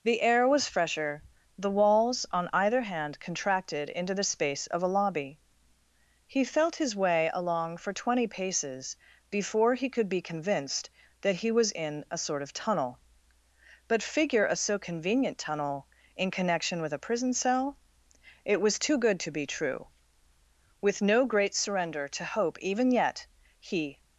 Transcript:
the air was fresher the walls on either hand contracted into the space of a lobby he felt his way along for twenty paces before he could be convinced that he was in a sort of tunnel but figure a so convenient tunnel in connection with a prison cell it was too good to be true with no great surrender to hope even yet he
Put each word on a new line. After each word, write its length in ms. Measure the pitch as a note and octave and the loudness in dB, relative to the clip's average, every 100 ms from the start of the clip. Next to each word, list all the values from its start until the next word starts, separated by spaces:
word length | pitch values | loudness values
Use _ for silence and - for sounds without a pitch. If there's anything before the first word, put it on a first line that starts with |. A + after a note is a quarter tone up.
the 180 | A3+ A#3 | 0 2
air 260 | A#3 A#3+ B3+ | 4 4 6
was 200 | C#4+ - | 4 2
fresher 540 | F#3+ E3 D#3 D3+ D3 - _ _ - | 0 0 -2 -4 -6 -14 _ _ -6
the 100 | G3 | -2
walls 560 | G3 G#3 G#3+ A#3 B3+ - | 4 6 6 4 -2 -2
on 180 | F3+ F3 | -2 0
either 260 | F3+ G3+ B3 | 2 4 2
hand 400 | A3 E3 D3+ - | 0 -4 -4 -6
contracted 680 | - E3 G3+ F#3+ - D3 D3 | -8 -4 0 0 0 -6 -4
into 240 | - F3+ | -4 -4
the 100 | G3 | -2
space 420 | G3 - D3 C#3 - | -2 -2 -2 -2 -4
of 160 | E3+ | -2
a 60 | F3+ | 0
lobby 500 | F#3+ G3+ E3 C#3 D3+ _ _ _ _ _ _ _ _ _ | 2 0 -2 -8 -14 _ _ _ _ _ _ _ _ _
he 200 | C4+ B3+ | 0 2
felt 300 | D#4 E4 D#4+ | 2 2 0
his 200 | C#4+ G3+ | -4 0
way 340 | F#3+ E3 D#3+ | 2 4 2
along 420 | F#3 F3 E3 E3 E3+ | 0 -2 -2 -2 -6
for 160 | - | -8
twenty 340 | F#3+ - B3 A3+ | -4 0 0 0
paces 680 | - F#3+ F3 C#3+ C3 C3 - _ _ _ | -2 -4 -4 -6 -10 -12 -14 _ _ _
before 440 | G3+ G3 A3 A3+ | -4 0 4 4
he 160 | B3+ B3+ | 4 -2
could 180 | A#3+ G3+ | -2 0
be 140 | F#3 | -2
convinced 680 | - E3 E3 F3+ C#3 - - _ - _ | -4 -6 0 0 -2 -8 -8 _ -20 _
that 160 | G3 F3 | -2 0
he 160 | A3+ | 2
was 200 | A3+ A3 | 2 2
in 340 | E3 D#3 D3 - | -2 -6 -6 -8
a 60 | E3+ | -8
sort 260 | - D3 | -4 -4
of 120 | C#3+ | -6
tunnel 440 | - - F#3 B2+ B2 _ _ _ _ _ _ - - _ | -6 -2 0 -2 -6 _ _ _ _ _ _ -20 -20 _
but 120 | A3+ | -2
figure 440 | - - D4+ A#3 - | 0 0 2 4 2
a 100 | F3+ | 0
so 220 | - G3+ | 0 -2
convenient 600 | - E3 E3+ B3 A3+ C3 | -4 -4 0 2 0 -4
tunnel 480 | - D3+ C#3+ C#3 - _ _ - | -6 -4 -2 -4 -10 _ _ -4
in 140 | F#3+ | -4
connection 500 | F#3+ F3+ E3+ - F3 | 0 0 0 0 -4
with 140 | D#3 | -4
a 100 | D3 | -4
prison 300 | - A#3+ B3+ | -4 -2 0
cell 440 | B3 B3+ B3+ C4+ - _ _ _ _ - - - | 0 0 0 -2 -8 _ _ _ _ -20 -10 -2
it 160 | G3 | 2
was 180 | G#3 - | 2 0
too 180 | - D4 | 0 2
good 220 | A3 F#3+ | 2 0
to 120 | E3 | -4
be 140 | D3+ C#3+ | -6 -6
true 420 | - C#3+ A#2+ - _ _ _ _ _ _ _ _ _ | -4 -4 -4 -10 _ _ _ _ _ _ _ _ _
with 220 | G3+ F#3+ | -2 2
no 240 | G3+ A3+ C4 | 4 4 4
great 280 | G#3+ G3+ | 4 2
surrender 540 | - - G3 E3+ D3+ C#3+ | 0 -2 -2 -2 -4 -6
to 160 | - | -8
hope 340 | F3 A3 E3+ - | -4 0 0 0
even 280 | F#3 G3 B3+ | -4 2 4
yet 360 | A#3+ D3 - - _ _ _ | 4 2 -2 -16 _ _ _
he 400 | - F#3 D3 C#3 _ | -4 -4 -4 -10 _